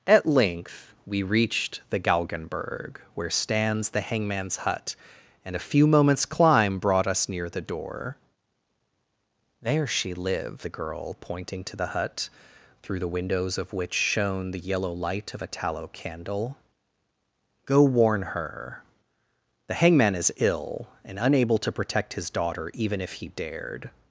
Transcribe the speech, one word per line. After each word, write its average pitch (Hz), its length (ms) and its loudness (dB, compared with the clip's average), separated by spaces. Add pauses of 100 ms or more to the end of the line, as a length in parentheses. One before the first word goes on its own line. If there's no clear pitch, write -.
At 202 180 8
length 98 680 0 (120)
we 101 160 0
reached 110 600 0 (100)
the 104 80 0
Galgenberg, 85 960 -2 (160)
where - 160 -6
stands 110 600 -2
the 107 120 -2
hangman's 101 560 -4
hut, - 380 -4 (500)
and 90 100 -6
a - 140 -6
few 147 160 6
moments' 147 400 6
climb 110 540 4
brought 95 260 2
us - 240 -2
near 87 200 -6
the 90 120 -6
door. 82 560 -8 (1400)
'There 139 240 2
she 92 300 -2
lives,' 90 520 -4
the 90 60 -6
girl, 80 460 -6
pointing 92 500 -8
to - 100 -10
the 92 120 -2
hut, - 420 -4 (520)
through 95 180 -6
the 87 100 -2
windows 92 480 -2
of 92 160 -6
which 90 200 -4
shone 95 580 0
the 90 140 -8
yellow 92 280 -2
light 87 400 -6
of 104 80 -10
a 82 60 -6
tallow 80 420 -6
candle; 101 680 -8 (1080)
'go 139 180 6
warn 113 380 4
her. - 640 -8 (840)
The - 60 -4
hangman 139 420 6
is 90 220 0
ill 85 500 0 (160)
and 98 160 -10
unable 120 380 4
to 104 160 -2
protect - 400 -2
his 87 160 -6
daughter, 85 440 -4
even 101 280 -2
if 92 140 -8
he - 120 -12
dared. 80 640 -8 (220)